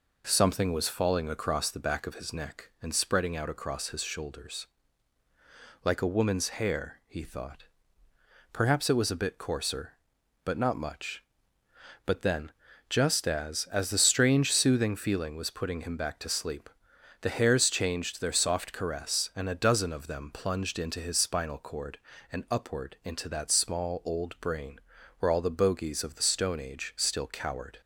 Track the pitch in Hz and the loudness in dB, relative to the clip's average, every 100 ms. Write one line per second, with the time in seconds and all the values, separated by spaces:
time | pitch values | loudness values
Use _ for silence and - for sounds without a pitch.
0 | _ _ - - 95 - 95 80 - - | _ _ -2 6 6 6 0 0 -2 0
1 | 90 90 78 78 - 76 - - 73 73 | 2 2 0 -4 -2 0 -2 -4 -2 -2
2 | 90 - - 82 71 - - _ 82 - | -4 -10 -10 -8 -8 -12 -20 _ -4 -2
3 | - 95 90 82 76 73 76 69 - 78 | 2 2 2 -2 -6 -6 -6 -6 -6 -6
4 | - - 73 73 67 - - _ _ _ | -6 -6 -8 -12 -12 -12 -12 _ _ _
5 | _ _ _ _ _ - - - 90 90 | _ _ _ _ _ -20 -20 -2 0 2
6 | 92 101 107 95 - - 107 76 - - | 2 4 4 2 -2 -2 0 0 -4 -16
7 | _ - 78 69 65 - - _ _ _ | _ -10 -8 -8 -10 -12 -20 _ _ _
8 | - _ _ - _ - 117 143 - 127 | -20 _ _ -20 _ 2 4 4 4 4
9 | 107 90 95 - - 80 - 69 73 _ | 4 0 -2 -2 -4 -2 -2 -4 -8 _
10 | _ _ _ _ - 82 123 - 73 - | _ _ _ _ -4 0 0 0 -6 -6
11 | - - _ _ _ _ _ - - - | -10 -10 _ _ _ _ _ -20 -20 -8
12 | - 95 98 80 78 _ - - _ - | -2 0 2 0 -4 _ -20 -20 _ 2
13 | 143 - - 78 76 78 - 101 92 101 | 4 2 0 -2 -2 -6 -2 -2 0 4
14 | - - 127 139 139 - 135 123 110 101 | 6 6 6 6 4 4 6 4 2 0
15 | - 98 78 76 80 - 92 85 85 82 | 0 0 -2 -6 -8 -4 -4 -4 -6 -4
16 | 78 - - - 85 71 - _ _ _ | -4 -6 -4 -4 -2 -6 -12 _ _ _
17 | - - 95 - 117 123 - - 92 87 | -20 -4 -4 4 6 6 4 4 0 0
18 | - - 90 - - 87 - - 90 71 | -4 -4 -2 2 2 2 -2 -4 -4 -4
19 | - - - - 92 87 110 117 90 78 | -2 -2 -2 -4 -4 2 4 4 0 -4
20 | 73 71 73 - 95 92 95 - 82 85 | -8 -10 -10 -6 -4 -2 -2 -4 -4 -6
21 | 85 87 - 87 80 71 - 76 71 - | -2 0 0 0 -2 -6 -8 -8 -8 -12
22 | - - - 85 - 117 - 73 65 - | -20 -20 -8 -8 -2 -4 -2 -8 -8 -10
23 | 87 82 87 85 76 - - 87 87 85 | -10 -8 -6 -6 0 0 2 -2 -2 -4
24 | - 82 87 - 87 80 69 67 _ - | -2 -4 -4 -6 -4 -4 -6 -14 _ -20
25 | - _ 90 85 87 82 98 90 80 76 | -20 _ 2 4 2 4 4 4 -2 -4
26 | 80 - - - 95 82 65 69 - - | -6 -2 0 2 0 -2 -6 -8 -10 -2
27 | - - 69 - 78 65 62 - | -2 0 -6 -4 -4 -4 -8 -14